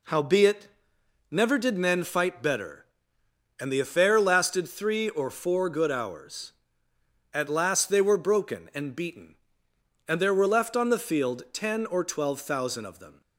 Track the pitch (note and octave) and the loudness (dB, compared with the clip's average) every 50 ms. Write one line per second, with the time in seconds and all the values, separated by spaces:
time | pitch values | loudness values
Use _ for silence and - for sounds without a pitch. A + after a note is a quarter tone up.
0 | _ - D#3+ D#3 D3 C3+ F3 G3+ G3+ G3+ G#3 G3+ - - _ _ _ _ _ _ | _ 0 0 0 2 4 6 6 6 6 4 0 -12 -20 _ _ _ _ _ _
1 | _ _ _ _ _ _ D3+ F3 A3+ A#3 C#4+ C4 G#3+ B3+ G#3+ F3+ F3+ F3+ F3+ F3 | _ _ _ _ _ _ 0 0 2 2 2 0 2 0 0 2 2 2 2 0
2 | E3 - - F3+ F3+ F#3 F3+ - A#2 D3+ C#3 A2 F#2+ D#2 C#2+ - _ _ _ _ | -2 -2 -2 0 0 0 -4 -2 -2 -2 0 0 -4 -10 -12 -18 _ _ _ _
3 | _ _ _ _ _ _ _ _ _ _ _ - B2+ C3+ C3+ C3+ C3 - - E3+ | _ _ _ _ _ _ _ _ _ _ _ -10 -6 -2 -2 -2 -2 0 4 4
4 | F#3 G3 G#3+ A3 G3+ F#3 F3+ F#3 F3 - - F#3 E3+ - - - G3+ G#3+ A3 A3 | 4 6 6 4 4 4 4 4 2 0 -2 -4 -6 -6 -10 -4 -4 -2 0 0
5 | A3 G#3 - D#3 C3+ B2+ - - - F3 F3+ F#3 F#3 F3+ C#3+ D3+ E3 D3 C3+ B2 | -2 -2 -2 -4 -6 -4 -8 -6 -4 -2 0 0 -2 -2 0 0 0 0 0 -4
6 | A2+ G2 E2+ D2 - - - - - - _ _ _ _ _ _ _ _ _ _ | -4 -6 -8 -12 -16 -16 -16 -16 -16 -16 _ _ _ _ _ _ _ _ _ _
7 | _ _ _ _ _ _ - D3 D3 C#3 D3+ D#3+ E3+ F#3 G3 - - - G3 G3+ | _ _ _ _ _ _ -6 -6 -4 -2 -2 0 0 0 0 0 0 2 2 2
8 | F#3+ G3+ G#3 F#3 D3 F#3 G#3 G#3 - - A#2+ F2+ E2 - - C#3+ D3 C#3 A#2+ - | 4 4 2 2 2 0 0 0 0 -2 -10 -10 -10 -12 -10 -8 -8 -8 -6 -6
9 | F3 E3+ - G#2 E2+ D#2+ - _ _ _ _ _ _ _ _ _ _ _ _ _ | -8 -8 -8 -12 -20 -20 -20 _ _ _ _ _ _ _ _ _ _ _ _ _
10 | _ - D#3+ E3+ F#3+ G3+ G3 F#3+ G3 G3 G#3+ A#3 A3+ A3+ - A#3 A#3+ A#3+ A#3+ G#3 | _ -4 -2 0 0 2 2 2 2 4 4 2 0 0 -2 -2 2 2 0 0
11 | - - E3 D3 C3+ B2 B2 A#2+ - - - - G#3+ G#3+ A3 A3 A3+ - F3 F3+ | 0 -2 0 0 0 0 -2 -6 -12 -14 -10 -6 -4 -4 -2 -4 -4 -2 -2 -2
12 | F3 - - D#3 D3 C#3+ C#3 C3 - - D3 C3+ B2+ B2 - A#2+ G#2+ F#2+ F2 - | -2 -2 -4 -2 -2 -2 -2 -4 -4 -4 -2 -2 -2 -4 -6 -8 -10 -12 -14 -16
13 | F#2+ D#2 C#2 C2+ _ _ _ | -20 -20 -20 _ _ _ _